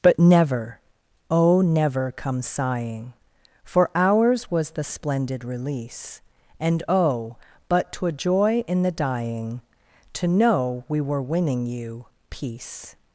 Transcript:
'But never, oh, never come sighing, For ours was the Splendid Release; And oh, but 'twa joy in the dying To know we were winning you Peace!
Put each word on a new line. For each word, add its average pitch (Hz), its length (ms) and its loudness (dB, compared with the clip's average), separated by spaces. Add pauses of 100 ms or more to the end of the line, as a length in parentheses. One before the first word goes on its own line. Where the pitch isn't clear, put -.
'But - 140 6
never, 156 600 4 (500)
oh, 170 320 4
never 151 500 0
come 127 300 -4
sighing, 120 720 -6 (500)
For - 320 2
ours 220 540 2
was 160 220 -2
the 151 120 -6
Splendid 131 600 -4
Release; 123 800 -8 (380)
And 165 280 0
oh, 131 480 0 (320)
but 175 240 0
'twa 175 200 -2
joy 196 560 0
in 180 140 0
the 180 100 0
dying 117 680 -4 (520)
To 180 140 -2
know 160 600 2
we 151 120 -2
were 139 220 -2
winning 135 440 -2
you 120 400 -8 (240)
Peace! - 680 -12 (180)